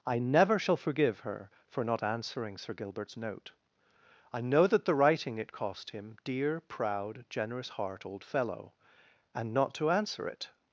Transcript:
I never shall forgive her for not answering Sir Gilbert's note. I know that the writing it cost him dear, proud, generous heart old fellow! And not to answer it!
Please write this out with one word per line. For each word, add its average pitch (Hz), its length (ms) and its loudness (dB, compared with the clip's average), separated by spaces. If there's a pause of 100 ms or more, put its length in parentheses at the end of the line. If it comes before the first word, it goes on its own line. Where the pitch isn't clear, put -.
I 120 140 0
never 160 380 6
shall 185 200 2
forgive 139 420 0
her 104 300 -8 (200)
for 127 140 -4
not 113 200 0
answering 110 540 -4
Sir - 160 -10
Gilbert's 104 420 -8
note. 110 360 -8 (800)
I 120 80 -4
know 143 260 6
that 202 180 2
the 170 100 4
writing 139 440 4
it 110 140 -8
cost - 380 -6
him 107 340 -12
dear, 143 440 -2
proud, 107 600 -4
generous 120 420 -4
heart 95 340 -4
old 98 180 -8
fellow! 113 500 -4 (600)
And 113 180 -4
not 135 220 2
to 151 160 0
answer 202 360 0
it! - 240 -8 (220)